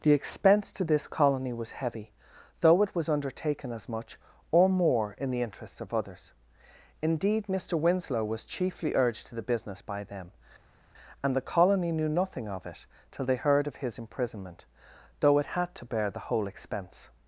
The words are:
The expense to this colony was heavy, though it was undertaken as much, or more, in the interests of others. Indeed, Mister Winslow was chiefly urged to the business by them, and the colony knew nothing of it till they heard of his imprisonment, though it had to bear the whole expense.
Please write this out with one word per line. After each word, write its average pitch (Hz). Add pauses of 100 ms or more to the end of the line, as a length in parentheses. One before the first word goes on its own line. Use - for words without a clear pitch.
The 151
expense 196
to 185
this 156
colony 135
was 117
heavy, 117 (500)
though 170
it 208
was 160
undertaken 147
as 113
much, 113 (340)
or 175
more, 143
in 135
the 123
interests -
of 110
others. 104 (720)
Indeed, 185
Mister 185
Winslow 151
was 110
chiefly -
urged 123
to -
the 113
business 110
by 101
them, 95 (920)
and 135
the 131
colony 180
knew 156
nothing 151
of 98
it - (260)
till -
they 127
heard 143
of 143
his 120
imprisonment, 107 (540)
though 143
it -
had 180
to -
bear 107
the 101
whole 110
expense. - (180)